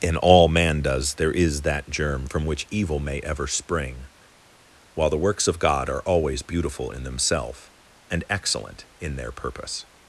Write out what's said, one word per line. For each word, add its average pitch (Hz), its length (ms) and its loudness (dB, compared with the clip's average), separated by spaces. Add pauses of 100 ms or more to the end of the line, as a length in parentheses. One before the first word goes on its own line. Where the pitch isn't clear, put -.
In 82 160 0
all 90 300 10
man 80 340 2
does 67 320 0
there 80 200 0
is 76 300 2
that 73 260 -2
germ 71 380 -4
from 76 180 -4
which 78 260 -4
evil 82 300 0
may 71 180 -4
ever 73 280 -6
spring, 65 600 -6 (840)
while 78 160 0
the 78 80 0
works 98 300 0
of 82 120 0
God 71 300 0
are 67 140 -4
always 80 400 0
beautiful - 480 -4
in 64 120 -10
themselves, 64 680 -4 (400)
and 85 180 -2
excellent 52 560 -6 (160)
in 76 140 -6
their 60 160 -8
purpose." - 560 -10 (220)